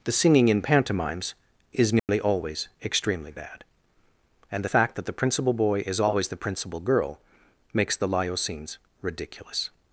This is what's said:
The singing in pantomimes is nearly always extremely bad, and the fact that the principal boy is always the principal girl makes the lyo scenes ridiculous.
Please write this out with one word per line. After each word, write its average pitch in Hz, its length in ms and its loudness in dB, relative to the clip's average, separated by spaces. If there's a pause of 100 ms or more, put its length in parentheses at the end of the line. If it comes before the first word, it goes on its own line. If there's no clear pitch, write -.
The - 80 -4
singing 135 380 6
in 104 140 4
pantomimes 92 720 0 (380)
is 110 200 2
nearly 107 260 2
always 87 500 -2 (120)
extremely 80 500 -4
bad, 76 320 -14 (880)
and 98 140 -4
the 95 100 -4
fact 117 220 2
that - 120 -6
the - 120 -8
principal 127 340 0
boy 104 340 0
is 95 120 -2
always 104 300 2
the 92 80 -8
principal 92 420 -6
girl 85 400 0 (540)
makes 104 240 0
the 98 100 0
lyo 92 320 -2
scenes 78 400 -8 (220)
ridiculous. - 680 -8 (220)